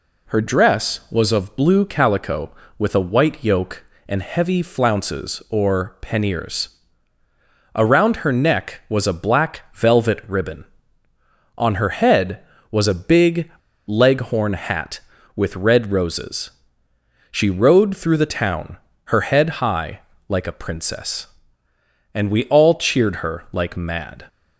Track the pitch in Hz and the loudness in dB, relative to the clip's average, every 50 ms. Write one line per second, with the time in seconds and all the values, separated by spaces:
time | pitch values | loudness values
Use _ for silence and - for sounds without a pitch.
0 | _ _ _ _ _ - - 110 110 - - 151 220 214 123 110 - - - - | _ _ _ _ _ -2 -2 -2 0 0 2 4 4 4 2 0 -4 -6 -8 -10
1 | _ _ - 117 110 92 113 104 95 101 _ - 139 170 190 196 202 196 - 156 | _ _ 0 0 2 2 2 0 -2 -4 _ 0 2 2 4 2 0 -2 0 0
2 | 135 117 101 98 - - 78 76 76 - - - - - - - 104 101 - 101 | 2 2 2 0 -2 -4 -6 -6 -6 -10 -14 -20 -20 -20 -6 -4 -4 0 2 0
3 | 92 87 98 120 151 160 - - - 107 98 90 92 90 - - _ _ _ _ | 0 2 2 2 2 2 -2 -2 -2 0 0 0 0 -4 -8 -16 _ _ _ _
4 | _ - 98 95 92 - - 170 175 180 185 180 165 - - - 123 117 107 101 | _ -6 -6 -6 -6 -4 -4 -2 -2 0 0 -2 -2 -4 -2 0 2 2 2 0
5 | - - 78 67 - - - - - _ 110 107 101 98 95 92 92 - - _ | -2 -4 -6 -8 -8 -8 -10 -12 -10 _ -2 0 0 0 0 0 -2 -6 -10 _
6 | - - - 110 104 101 92 78 - - - - - - _ _ _ _ _ _ | -10 -6 -4 -2 -2 -2 -4 -4 -8 -8 -8 -8 -8 -8 _ _ _ _ _ _
7 | _ _ _ _ _ _ _ _ _ _ _ _ _ _ _ 110 110 110 131 156 | _ _ _ _ _ _ _ _ _ _ _ _ _ _ _ 0 2 4 4 4
8 | 202 233 226 - - 156 127 120 139 160 139 95 - - - - _ _ 110 107 | 4 2 0 -2 -2 -2 0 2 2 2 0 0 -4 -8 -18 -18 _ _ -2 0
9 | - 101 87 82 - 101 120 139 160 156 - - - _ - - - 117 120 120 | 0 0 -2 -2 0 0 2 2 0 -2 -6 -16 -20 _ -6 0 2 4 4 4
10 | 110 113 101 - - - 95 95 85 80 80 69 67 _ _ _ _ _ _ _ | 4 2 -2 -2 -4 -4 -4 -4 -4 -4 -10 -12 -18 _ _ _ _ _ _ _
11 | _ _ _ _ _ _ _ _ _ _ _ - 113 117 101 90 107 92 - - | _ _ _ _ _ _ _ _ _ _ _ -2 -2 -2 0 0 -2 -4 -2 0
12 | - 254 - 107 92 92 92 - - _ _ _ _ _ - 107 101 104 95 87 | 2 4 4 4 2 -2 -8 -12 -14 _ _ _ _ _ -2 0 0 0 0 -2
13 | 92 - 165 170 175 170 165 170 165 - _ _ _ _ _ _ _ - 107 110 | 2 2 4 4 4 4 0 -2 -8 -8 _ _ _ _ _ _ _ -4 2 4
14 | 123 131 135 131 120 - 123 110 107 104 98 - - - 98 82 - - - - | 6 4 4 2 -2 -4 -2 -2 0 0 -2 -4 -4 -6 -6 -6 -6 -10 -14 -18
15 | _ _ _ _ _ _ _ - 98 92 - 90 92 110 120 123 110 98 98 92 | _ _ _ _ _ _ _ -2 -2 -2 -2 -2 2 4 4 4 2 2 0 0
16 | 90 85 - - - - - - - - _ _ _ _ _ _ _ _ _ _ | 0 -2 -4 -6 -8 -8 -10 -10 -10 -12 _ _ _ _ _ _ _ _ _ _
17 | _ _ _ _ _ _ - - 110 101 92 92 110 139 175 190 220 202 190 - | _ _ _ _ _ _ -4 0 0 0 2 4 4 6 6 6 4 2 -2 -4
18 | - 165 160 147 156 151 - - 117 98 85 80 - - 87 - _ _ _ _ | 0 0 2 2 0 -2 -2 -4 -2 -2 -2 -4 -8 -12 -18 -20 _ _ _ _
19 | _ - - 107 - - 135 143 160 165 - - 127 113 95 82 80 - - - | _ -2 -2 -2 0 2 2 2 2 0 -2 -4 -2 -2 -2 -2 -4 -6 -12 -16
20 | _ _ _ _ _ _ 98 92 - 87 - _ - - 82 80 - - - - | _ _ _ _ _ _ -4 -4 -4 -4 -10 _ -10 -10 -6 -6 -6 -6 -6 -8
21 | - - - - - _ _ _ _ _ _ _ _ _ _ _ _ _ _ _ | -10 -8 -10 -10 -12 _ _ _ _ _ _ _ _ _ _ _ _ _ _ _
22 | _ _ _ 107 101 101 104 110 120 - 139 151 156 165 160 160 - - - 131 | _ _ _ -4 -2 0 0 -2 0 4 6 6 6 6 4 2 -2 -2 0 2
23 | 113 104 87 - - 80 80 82 - - - 92 87 85 - 90 85 82 82 85 | 0 0 0 -4 -8 -8 -8 -10 -14 -8 -4 -4 -4 -4 -4 -8 -6 -6 -6 -8
24 | 78 - - 64 - - _ _ _ _ _ | -8 -10 -16 -20 -20 -20 _ _ _ _ _